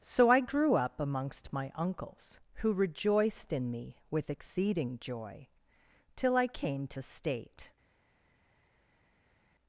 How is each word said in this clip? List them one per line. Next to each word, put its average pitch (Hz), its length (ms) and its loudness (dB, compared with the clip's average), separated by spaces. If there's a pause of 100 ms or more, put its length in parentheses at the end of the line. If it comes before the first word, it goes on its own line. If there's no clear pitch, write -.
So 240 280 6
I 254 80 8
grew 285 340 2
up 127 260 2
amongst 139 540 -4
my 135 220 -4
uncles - 640 -6 (160)
who 220 180 0
rejoiced 208 800 0
in 127 160 0
me 120 280 -8 (120)
with 151 220 -2
exceeding 165 680 -2
joy, 117 480 -10 (680)
till 254 200 2
I 254 120 4
came 139 400 -4
to - 120 -10
estate. - 760 -6 (2000)